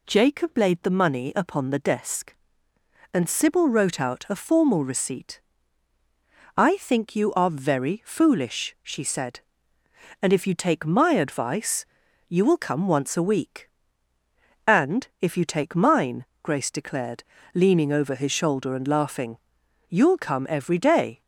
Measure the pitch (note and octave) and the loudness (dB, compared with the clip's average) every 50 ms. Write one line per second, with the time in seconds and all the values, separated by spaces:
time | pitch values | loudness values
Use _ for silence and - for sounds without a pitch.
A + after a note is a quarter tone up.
0 | _ - - G3+ A3+ C#4+ - - E4+ E4 _ B3 G#3 F#3 F3+ - - G3 F3+ F#3+ | _ 2 4 4 4 4 2 0 -6 -4 _ 0 2 2 2 0 -2 -2 2 2
1 | F#3 E3 C3+ B2 B2 C#3+ - G#3 F3+ - - D3+ C3 C3 C#3+ C#3+ _ F#3+ C#3 - | 2 2 0 -2 -6 -4 -4 -6 -6 -4 -4 -4 -2 -2 -4 -2 _ 0 -2 -2
2 | - - - - - - _ _ _ _ _ _ _ _ _ _ _ _ _ _ | -4 -10 -10 -10 -12 -14 _ _ _ _ _ _ _ _ _ _ _ _ _ _
3 | - _ - A3 F3 - - - - D#4+ - F4+ E4+ C#4+ A3+ A3 G3+ F#3 - - | -20 _ -2 -2 -2 -2 0 0 0 2 2 2 2 2 2 2 2 2 0 -2
4 | C3+ B2+ B2+ - - - G3+ - - - D#4+ E4 D#4+ C#4+ G#3 D#3+ C#3 C3 C3 - | -4 -4 -4 -6 -8 -8 -8 -8 -2 0 2 4 4 4 2 0 -2 -4 -6 -6
5 | - - C3 A#2+ - - - _ _ _ _ _ _ _ _ _ _ _ _ _ | -6 -6 -8 -10 -10 -16 -20 _ _ _ _ _ _ _ _ _ _ _ _ _
6 | _ _ _ _ _ _ _ _ - - _ - G#3 D4 G4 G4 - - C4 A3+ | _ _ _ _ _ _ _ _ -20 -6 _ 2 2 4 2 0 -2 0 0 0
7 | G#3+ - - G#3+ G#3 A3 - F#3 F3+ F3+ D#3+ C#3 C3 D3+ C#3 B2+ B2+ C#3+ G3 A3 | 0 -2 -2 0 0 0 2 2 0 0 0 -2 -2 0 0 0 0 -4 -4 -6
8 | _ - - - - D#4+ C4 D#3 B2+ A#2 - - - - _ _ _ - - - | _ -16 0 2 4 4 4 2 -2 -6 -6 -8 -10 -10 _ _ _ -12 -10 -8
9 | C3+ - - D#3 C3 B2 - - _ _ _ _ _ _ _ _ _ _ _ _ | -6 -6 -4 -6 -6 -8 -10 -16 _ _ _ _ _ _ _ _ _ _ _ _
10 | - - - _ - F#3+ G3 F3+ - F#3+ F3 - - F#3 E3 - - D#3 E3+ B3 | -20 -20 -8 _ 2 2 2 2 2 -2 -4 -2 0 -2 -2 -2 -2 0 2 4
11 | D#4 F4 D#4 G#3 C#3+ C3 - - A#2+ A#2+ C#3+ G#3+ - - - - - _ _ _ | 4 4 4 2 0 -2 -4 -6 -4 -4 -4 -4 -4 -4 -6 -6 -8 _ _ _
12 | _ _ _ _ _ _ F3 F3 G3+ C4+ F4 - - - A#3+ - G3+ G3 E3 C#3+ | _ _ _ _ _ _ 0 2 4 4 2 0 0 -4 -2 -2 0 2 2 0
13 | C3+ - - F3 E3+ F#3+ G#3+ F3 - _ _ - - _ _ _ _ _ _ _ | 0 -2 -4 -2 0 0 0 -2 -2 _ _ -20 -20 _ _ _ _ _ _ _
14 | _ _ _ _ _ _ _ _ _ _ _ _ _ - G#3+ F3+ C#3+ C3 F3+ B3+ | _ _ _ _ _ _ _ _ _ _ _ _ _ 4 4 4 4 0 -2 -4
15 | - _ _ _ - E3+ - F3+ E3+ - - D#3 C#3 - - E3 G3 C#4+ D#4+ B3+ | -4 _ _ _ -4 -2 0 -2 -4 -2 -2 -4 -4 -2 0 2 2 4 4 2
16 | D#3 B2 A#2+ A#2+ B2 _ _ _ - - D3+ C#3 - - - D#3 - - - C#3 | 0 -2 -6 -10 -14 _ _ _ -6 -4 -4 -4 -4 -6 -8 -10 -10 -8 -8 -6
17 | B2 A#2 A#2+ - _ _ _ - - - _ F3+ F3+ G3 F#3 E3 D3+ C#3+ D3 D3 | -6 -6 -10 -12 _ _ _ -20 -20 -8 _ 2 4 4 4 4 2 2 2 0
18 | C#3+ C3+ C3+ A#2+ C#3+ C3+ - - - D#3 C#3 C3 B2+ C3+ C3 C3 C3 C#3+ D3 D3+ | 0 -2 -2 -4 -2 -4 -2 0 0 0 0 -2 -4 -4 -6 -4 -2 0 0 0
19 | - A#2 - - B2+ A#2 A2+ _ _ _ _ _ _ _ _ _ _ _ E3 F3 | 0 -2 -4 -8 -8 -8 -10 _ _ _ _ _ _ _ _ _ _ _ 2 4
20 | C4 F4+ F#4+ - - - C#3+ C3 C3+ - D#3 C#3+ B2+ - E3+ F3+ - C#4+ E4 - | 4 4 4 0 -2 -4 -2 -2 -2 -2 -4 -4 -2 -2 -2 2 2 4 4 2
21 | B2+ A2+ A#2 _ _ | 0 -2 -8 _ _